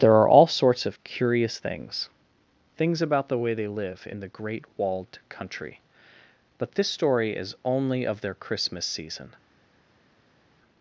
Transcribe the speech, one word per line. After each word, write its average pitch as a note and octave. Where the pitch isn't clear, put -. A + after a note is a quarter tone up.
There A2
are G#2+
all C#3+
sorts -
of -
curious A#2+
things -
things E3
about C#3+
the C3
way A#2
they G#2+
live G#2
in G#2
The F#2+
Great A2
Walled F#2
Country, -
but -
this -
story A#2+
is F#2+
only B2+
of G#2+
their G2
Christmas -
season. D#2